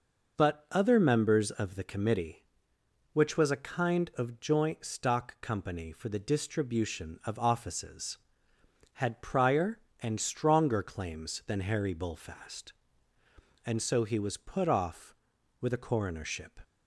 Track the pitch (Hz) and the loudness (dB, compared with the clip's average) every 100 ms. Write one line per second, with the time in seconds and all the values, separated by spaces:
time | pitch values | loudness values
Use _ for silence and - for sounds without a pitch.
0 | _ _ _ - 151 - _ 185 202 240 | _ _ _ 2 2 2 _ 0 4 6
1 | 156 117 107 107 101 - 98 98 - 98 | 6 6 6 4 4 -4 -4 -4 -8 -2
2 | 104 104 80 - _ _ _ _ _ _ | 2 2 -2 -12 _ _ _ _ _ _
3 | _ 151 151 - 147 135 - - 175 175 | _ 0 2 2 2 0 -4 -2 0 0
4 | 175 - 120 117 - 151 156 165 - - | -2 -6 -6 -8 0 2 2 -4 -12 -4
5 | 127 120 120 - - 107 92 87 82 78 | 0 0 -2 -14 -4 -4 -4 -8 -8 -8
6 | 113 101 98 147 - - 127 117 107 - | -6 -6 0 -2 0 -4 -2 0 0 -4
7 | 80 85 - 104 117 117 - - 82 - | -10 -8 -8 0 0 0 -4 -10 -10 -12
8 | - - _ _ _ _ _ _ _ - | -12 -12 _ _ _ _ _ _ _ -4
9 | 127 113 - 135 127 143 190 226 _ _ | -4 -4 -2 2 4 4 0 -4 _ _
10 | 117 110 - - 156 156 156 110 - - | -4 -4 -4 0 4 6 6 2 -2 -6
11 | 90 80 80 - - 101 92 110 98 82 | -6 -6 -10 -10 -4 -4 0 0 0 -2
12 | 87 82 - - - - - _ _ _ | -6 -8 -14 -18 -16 -16 -18 _ _ _
13 | _ _ _ - _ _ - 113 - 127 | _ _ _ -20 _ _ -4 -2 0 0
14 | 107 110 101 - - 190 175 113 87 - | 2 0 -2 -6 -8 -2 2 2 0 -8
15 | - _ _ _ _ _ 123 123 - 117 | -20 _ _ _ _ _ -4 -4 -2 -2
16 | 98 80 76 - 82 - - _ | -2 -6 -8 -10 -12 -20 -20 _